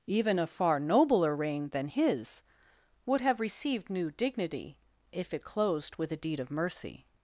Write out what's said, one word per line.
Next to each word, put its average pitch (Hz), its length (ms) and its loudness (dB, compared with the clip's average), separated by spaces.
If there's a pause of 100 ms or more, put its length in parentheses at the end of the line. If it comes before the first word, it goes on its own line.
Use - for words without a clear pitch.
Even 208 320 2
a 165 80 0
far 165 320 2
nobler 175 560 4
reign 147 340 -2
than 139 180 -2
his 156 560 -2 (640)
would 262 140 2
have 240 220 0
received 226 480 -4
new 180 200 -2
dignity 160 680 -4 (340)
if 180 220 -6
it 147 100 -6
closed 190 540 -2
with 160 120 -4
a 160 80 -4
deed 156 220 -4
of 127 100 -6
mercy. 147 560 -6 (180)